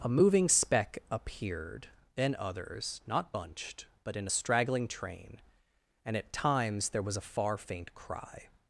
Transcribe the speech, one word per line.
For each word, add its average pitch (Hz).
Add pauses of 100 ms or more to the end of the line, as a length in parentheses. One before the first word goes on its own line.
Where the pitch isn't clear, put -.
A 127
moving 185
speck - (140)
appeared, 98 (260)
then 135
others, 95
not 160
bunched, - (180)
but 110
in 101
a -
straggling 120
train, 90 (640)
and 110
at -
times 117
there 107
was 101
a 107
far 104
faint 90
cry. - (220)